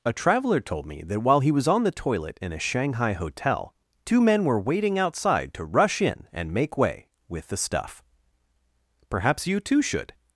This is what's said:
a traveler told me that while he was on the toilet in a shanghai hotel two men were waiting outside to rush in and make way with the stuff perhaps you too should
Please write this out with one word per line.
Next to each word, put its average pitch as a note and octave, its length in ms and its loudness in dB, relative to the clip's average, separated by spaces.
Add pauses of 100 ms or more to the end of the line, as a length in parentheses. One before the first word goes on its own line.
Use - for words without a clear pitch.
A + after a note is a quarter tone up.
a A#2 100 -2
traveler A3+ 460 2
told D2+ 280 -6
me D2+ 160 -10
that G2 160 -4
while C3 220 4
he C#3+ 100 4
was C#3+ 160 2
on G#3 160 2
the G3 80 2
toilet F2+ 500 -4
in F2+ 100 -6
a D#2+ 80 -8
shanghai B2 540 -2
hotel E2 640 -4 (280)
two A#3 160 2
men G#3+ 260 4
were B2 140 2
waiting F#3+ 380 0
outside E3 560 0
to - 100 -10
rush A#2 380 2
in - 320 -2
and D#2+ 180 -6
make B2 240 -2
way A#2 320 0 (220)
with D#2+ 200 -8
the G2 80 -4
stuff - 440 -6 (1080)
perhaps A2 360 0
you F#3+ 140 0
too C#4 240 0
should - 320 -4 (200)